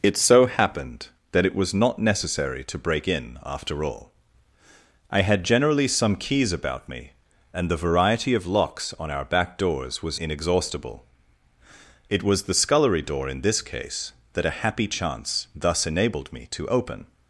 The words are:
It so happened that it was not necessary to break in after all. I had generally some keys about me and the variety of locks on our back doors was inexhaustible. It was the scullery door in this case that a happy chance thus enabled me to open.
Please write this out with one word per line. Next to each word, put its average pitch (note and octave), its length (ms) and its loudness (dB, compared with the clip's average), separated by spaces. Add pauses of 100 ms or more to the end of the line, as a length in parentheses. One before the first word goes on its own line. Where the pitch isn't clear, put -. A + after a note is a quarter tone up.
It G2+ 140 4
so B2 300 8
happened C#2+ 640 -2 (220)
that F2+ 140 4
it F#2 80 2
was F#2+ 220 0
not A#2 240 2
necessary D2 640 0
to - 160 -10
break D#2 280 -2
in B1+ 380 -4
after D2 380 -6
all. C2 280 -6 (1000)
I G2 100 2
had G2 220 2
generally C#3 440 2
some G#2+ 280 2
keys C3+ 360 0
about C2+ 380 -6
me B1 220 -12 (420)
and F2 160 -2
the F2 80 2
variety F2+ 560 2
of F#2 140 0
locks F#2 520 0
on D#2 120 -6
our C#2+ 140 -6
back F2 340 0
doors C#2 420 -2
was D#2+ 180 -6
inexhaustible. D#2 920 -2 (1040)
It G2+ 120 0
was G2 220 2
the F#2 100 -4
scullery C3 480 4
door C2+ 260 -4
in C2+ 140 -8
this G#2+ 220 0
case - 480 -10 (220)
that F2 120 -2
a - 160 -2
happy G#2+ 260 -2
chance - 680 -6
thus E2+ 320 0
enabled D#2+ 440 -2
me B1 200 -14
to - 160 -8
open. A#2 400 -2 (220)